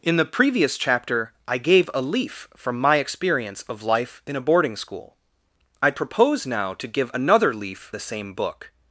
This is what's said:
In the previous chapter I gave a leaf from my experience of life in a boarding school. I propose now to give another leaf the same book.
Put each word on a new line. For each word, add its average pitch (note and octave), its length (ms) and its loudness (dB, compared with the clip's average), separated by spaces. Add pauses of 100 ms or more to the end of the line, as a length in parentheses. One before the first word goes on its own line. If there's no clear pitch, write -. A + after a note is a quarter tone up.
In E3 140 2
the D#3+ 80 4
previous A#3+ 540 2
chapter A#2+ 520 -2 (160)
I B2+ 120 -4
gave E3+ 340 4
a C3+ 80 -2
leaf E3+ 560 -6
from B2 240 -4
my C#3+ 140 6
experience C3+ 720 -4
of G#2+ 140 -10
life A2+ 420 -2
in C#3+ 100 -8
a C3+ 60 -4
boarding D3 340 4
school. - 400 -12 (640)
I C#3+ 120 4
propose A#3 560 2
now G2+ 260 -2
to - 140 -10
give A#2+ 240 -2
another D3+ 420 4
leaf G2+ 400 -10
the G#2 80 -8
same G2+ 340 -10
book. - 380 -6 (180)